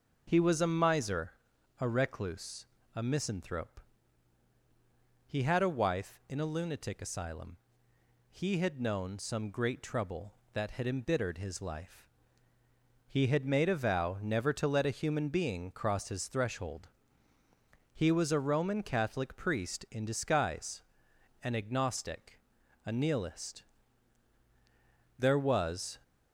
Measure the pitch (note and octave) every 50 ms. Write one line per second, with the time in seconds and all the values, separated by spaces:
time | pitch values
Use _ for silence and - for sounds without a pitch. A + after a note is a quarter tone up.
0 | _ _ _ _ _ - E3+ E3+ E3+ F3 E3+ D3+ F3 E3 E3 E3 E3 E3 D#3+ D#3
1 | A#2 G#2+ F#2+ E2+ D#2+ E2+ - _ _ _ _ _ _ _ _ - C3 A#2+ A2+ B2
2 | C3+ - - - G#2 F2+ E2 E2+ - - - - - _ _ _ _ _ _ A2+
3 | A2+ B2 C#3+ D3+ - - G#2+ F2+ - - F#2 E2 D#2 - _ - - _ _ _
4 | _ _ _ _ _ _ _ _ _ _ _ _ _ _ _ _ _ _ _ _
5 | _ _ _ _ _ _ - C#3+ B2 C#3+ F3 F3+ G3 F#3 D#3+ A#2+ G#2 F#2+ F2+ F#2+
6 | G2+ - - - _ - C3+ C#3+ D#3 D#3 D#3 E3 E3+ E3+ D3+ - - A2+ F#2+ -
7 | - - - - F2 E2 D#2+ D#2+ E2+ E2+ E2+ - _ _ _ _ _ _ _ _
8 | _ _ _ _ _ _ - - F3 F#3+ G3+ D#3+ F3+ F#3 D#3 C3 A#2+ A2+ G#2 G2
9 | F#2 F#2 G2+ G#2 - - A#2+ A2 G#2+ G#2 F#2+ A#2+ A#2+ A#2+ C3 C3+ - - - B2
10 | G#2 F2+ F2+ D#2 G2+ G#2 - _ _ _ - G#2+ G#2+ - - - A#2+ B2 B2+ C3+
11 | A#2 - E3 - A2 F2+ E2 E2+ G2+ G2 F2+ - G2+ F2+ D#2 D#2 F2 - - -
12 | - _ _ _ _ _ _ _ _ _ _ _ _ _ _ _ _ _ _ _
13 | _ _ - C3+ C#3 A#2 D3 D3 C3 C3+ C#3 C#3 D#3+ F3+ G3 D#3 B2 A2 F#2+ F2
14 | E2+ F2 F#2+ G2 G#2 G#2+ A2 A#2 A#2 D3 C#3 - - D3 C#3 C#3+ C#3 D3 - -
15 | - D#3 D3+ D3+ D3+ D3 C#3+ F3+ F3+ C3 F#2+ E2+ F2 F#2 - - - A2 G2+ G2
16 | - - G#2 F#2 - - - C3 B2+ A2+ - - G2 D#2 D2 D#2+ - - _ _
17 | _ _ _ _ _ _ _ _ _ _ _ _ _ _ - _ _ _ _ -
18 | D#3 D#3+ E3 E3+ E3+ C#3+ D#3 D3 C3+ C#3+ D3 D#3 E3+ F#3+ G#3 G#3+ G3+ - - A#2
19 | A2 A2 - C3+ C3+ - - - - F#3 D#3+ G#2+ F2+ - - - - _ - A2+
20 | A2 G#2+ A2 - - - D#3+ D3+ B2+ F2 D#2 E2 - - - - _ _ _ _
21 | _ _ _ _ _ _ _ _ - B2+ A#2 A2+ G#2 G#2+ B2 C3 C3 C3 - -
22 | - F2 D#2+ - _ - - _ _ _ _ _ _ _ _ _ _ G#2+ A2+ A#2+
23 | C#3+ D#3+ D#3 A#2+ F#2 E2 - - - - - - - _ _ _ _ _ _ _
24 | _ _ _ _ _ _ _ _ _ _ _ _ _ _ _ _ _ _ _ _
25 | _ _ _ - A#2+ C3 C#3 C#3+ C#3 C#3 B2 G#2 F2 E2 E2+ F#2 - - - -
26 | _ _ _ _ _ _